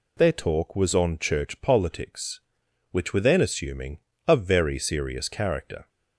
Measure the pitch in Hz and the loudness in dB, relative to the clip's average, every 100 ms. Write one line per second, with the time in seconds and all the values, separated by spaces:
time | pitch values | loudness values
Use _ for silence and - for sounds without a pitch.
0 | _ - 165 - 87 78 - 101 92 90 | _ 2 2 4 0 0 -2 0 2 4
1 | 87 80 - 76 71 - - 123 87 - | 2 0 -2 -2 -2 -6 2 2 2 -6
2 | - - - - _ _ _ _ _ 92 | -12 -10 -12 -14 _ _ _ _ _ -4
3 | - 101 113 180 139 - 71 67 65 73 | -2 2 4 4 2 -2 -8 -8 -10 -12
4 | _ _ - 151 92 92 78 69 - 78 | _ _ 2 2 4 2 2 -2 -4 -4
5 | 67 64 - - 101 69 _ - - _ | -4 -8 -10 -4 -4 -4 _ -16 -16 _
6 | _ | _